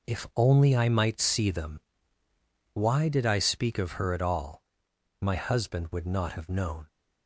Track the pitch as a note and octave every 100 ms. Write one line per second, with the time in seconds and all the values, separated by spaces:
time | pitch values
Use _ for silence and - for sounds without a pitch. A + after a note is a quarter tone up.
0 | - A2+ - - B2 C#3 C#3+ B2 A#2 A2+
1 | A2 - - - G#2 F2+ D#2 D2+ _ _
2 | _ _ _ _ _ _ _ - G#2+ C3+
3 | D#3+ C#3+ A#2+ G#2 - - A#2+ A2 F2+ -
4 | F#2+ F2+ F2+ E2+ C#2+ - _ _ _ _
5 | _ _ G2 F#2+ - A#2+ G2+ F2 E2+ F2+
6 | F2 F#2 F2 - D#2+ F#2 F2+ D#2 D#2 _
7 | _ _